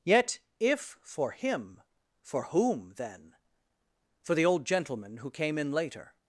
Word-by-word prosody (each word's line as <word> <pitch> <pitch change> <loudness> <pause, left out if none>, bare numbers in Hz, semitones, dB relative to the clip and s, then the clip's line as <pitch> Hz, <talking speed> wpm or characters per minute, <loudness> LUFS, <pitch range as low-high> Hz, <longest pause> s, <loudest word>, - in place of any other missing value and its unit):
"Yet, 240 +7 +6 0.2
if 270 +5 +2
for - - -3
him, 230 - -4 0.4
for - - -4
whom, 90 +1 +2
then? 95 -10 -10 0.9
For 170 - +1
the 160 +1 +5
old 180 -1 +4
gentleman 125 - -1
who 140 +2 -9
came 155 +2 -1
in 145 -2 -1
later?" 160 -1 -3
155 Hz, 145 wpm, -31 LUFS, 115-185 Hz, 0.9 s, Yet